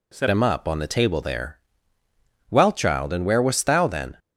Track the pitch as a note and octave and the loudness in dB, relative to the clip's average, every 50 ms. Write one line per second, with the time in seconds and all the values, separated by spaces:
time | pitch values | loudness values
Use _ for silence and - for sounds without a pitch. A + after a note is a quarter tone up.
0 | _ _ - - C3+ G#2 G2 G#2 A#2+ A#2+ E2 - - E2 D#2+ D2+ D2+ D2 - A#2+ | _ _ -6 -2 0 2 2 2 2 2 0 -2 -4 -4 -4 -4 -4 -4 0 0
1 | A#2+ A2 E2 D2+ - C#2+ B1+ A#1+ B1+ C#2 - _ _ _ _ _ _ _ _ _ | 0 2 0 -2 -4 -4 -6 -6 -8 -10 -12 _ _ _ _ _ _ _ _ _
2 | _ _ _ _ _ _ _ _ _ _ - C3 F3 G#3+ - - - F#2 D2 C2+ | _ _ _ _ _ _ _ _ _ _ 4 4 4 4 2 0 -2 0 0 0
3 | C#2 C#2+ F2 F2+ F2+ F#2+ A2 A#2+ B2 C3 B2+ - - - D3 E3+ F3+ B2+ F2+ D2 | -4 -4 -4 -2 0 2 2 2 2 0 0 0 0 0 2 2 0 0 -2 -6
4 | C2+ B1+ - _ _ _ _ | -8 -8 -12 _ _ _ _